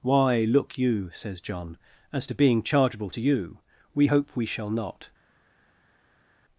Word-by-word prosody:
'Why, 130 -3 +4
look 130 +3 +1
you,' 110 -8 0
says 95 -4 -9
John, 85 -3 -8 0.3
'as - - -3
to - - -7
being 125 -6 +4
chargeable 115 -6 +1
to 115 - -8
you, 125 -9 0 0.3
we 145 0 +5
hope 145 +1 +1
we 120 -3 -2
shall 105 -1 -4
not. 110 -2 -5
115 Hz, 145 wpm, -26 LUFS, 105-135 Hz, 0.3 s, we